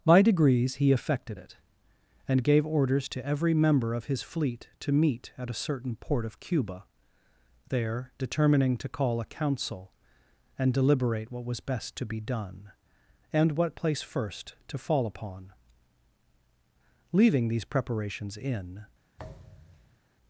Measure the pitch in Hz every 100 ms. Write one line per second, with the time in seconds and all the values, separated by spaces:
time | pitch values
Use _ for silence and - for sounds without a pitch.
0 | - 175 202 180 147 123 127 - 139 131
1 | - 135 - 95 73 - _ _ _ _
2 | _ _ - 131 127 147 156 156 135 135
3 | - 127 127 143 165 160 156 143 117 117
4 | - 135 - 170 143 120 - _ - 143
5 | 160 120 - - 120 113 - 135 127 113
6 | - 135 110 - - 170 101 92 - _
7 | _ _ _ _ _ _ _ 127 113 117
8 | 127 _ 131 - 151 143 131 123 127 -
9 | 131 117 113 - 151 131 - 95 95 _
10 | _ _ _ _ _ - 131 127 131 143
11 | 123 110 110 123 120 120 - 123 - -
12 | 113 110 107 120 98 92 101 _ _ _
13 | _ _ _ 156 160 151 170 - 165 151
14 | - 147 104 - - _ - 135 - 147
15 | 117 - 107 92 95 _ _ _ _ _
16 | _ _ _ _ _ _ _ _ _ _
17 | _ 175 233 143 117 117 - 135 123 110
18 | 104 - 104 104 131 113 90 95 107 _
19 | _ _ - - - - - - _ _
20 | _ _